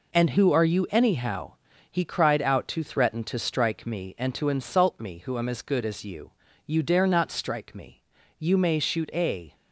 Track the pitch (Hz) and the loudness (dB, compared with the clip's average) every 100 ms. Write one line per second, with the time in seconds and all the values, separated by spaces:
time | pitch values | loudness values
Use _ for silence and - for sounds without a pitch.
0 | _ 175 170 135 190 151 165 175 180 226 | _ 2 4 6 6 6 4 2 2 2
1 | 247 143 120 95 76 _ _ _ _ - | 2 0 -2 -4 -8 _ _ _ _ -4
2 | 175 - 156 147 135 131 - - 151 - | -4 2 4 4 2 0 -2 -6 -4 0
3 | 120 117 110 123 - - 117 107 117 107 | 0 0 -6 -6 -4 0 0 0 -6 -6
4 | 95 - 131 - 147 139 - 185 180 _ | -8 -4 -6 -2 -2 -2 0 2 2 _
5 | 107 87 131 123 120 120 - 135 110 104 | -10 -8 -6 -4 -4 -6 -4 -2 -2 -6
6 | 104 82 - _ _ _ - 156 143 175 | -10 -12 -14 _ _ _ -2 -2 2 2
7 | 190 175 151 - - 117 - 101 65 - | 4 2 0 -6 -8 -8 -10 -14 -16 -20
8 | _ _ _ _ 156 190 175 156 - 165 | _ _ _ _ 0 2 2 0 -2 -4
9 | 160 165 165 95 80 _ _ | -4 -2 -2 -4 -10 _ _